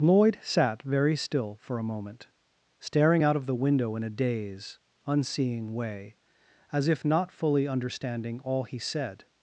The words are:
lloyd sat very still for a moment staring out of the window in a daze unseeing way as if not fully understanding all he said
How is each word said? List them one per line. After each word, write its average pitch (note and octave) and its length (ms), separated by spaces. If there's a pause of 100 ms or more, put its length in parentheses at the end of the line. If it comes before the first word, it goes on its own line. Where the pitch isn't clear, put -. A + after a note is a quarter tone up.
lloyd G3+ 400
sat A#2 400
very C#3 340
still A2 460
for B2 160
a A2+ 60
moment A2 440 (520)
staring D#3 440
out D3+ 140
of C3+ 120
the C3 80
window B2 420
in A2+ 80
a A2 40
daze G#2+ 680 (260)
unseeing B2 720
way G#2+ 400 (560)
as C#3+ 160
if D#3+ 160
not E3 300
fully C#3+ 340
understanding A#2+ 760
all C3 180
he B2 160
said A2+ 460 (180)